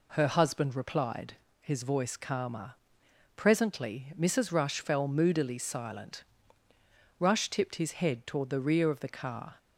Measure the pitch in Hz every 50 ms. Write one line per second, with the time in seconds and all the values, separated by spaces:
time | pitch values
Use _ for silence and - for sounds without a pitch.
0 | _ _ - - 151 131 - 170 165 143 - - 151 139 120 135 127 - - 156
1 | 131 117 110 - - - - _ _ _ _ _ _ - 147 123 123 127 139 139
2 | 127 120 - - - - 139 127 127 123 117 107 98 127 - _ _ _ _ _
3 | _ _ _ _ _ _ _ - - 202 220 - 226 214 - - 131 110 117 131
4 | 127 139 156 147 165 185 - 262 233 180 170 165 143 143 - - - - 151 139
5 | 143 139 139 151 165 180 175 160 143 123 123 123 - - - 131 117 113 104 101
6 | 104 - - - - _ _ _ _ _ - _ _ _ _ _ _ _ _ _
7 | _ _ _ _ 170 185 214 - - - - - 190 - - - 165 151 - -
8 | 180 160 123 117 - - - 147 135 127 139 135 131 147 156 165 165 156 143 127
9 | - 131 - - - 127 120 113 - 107 - _ _ _ _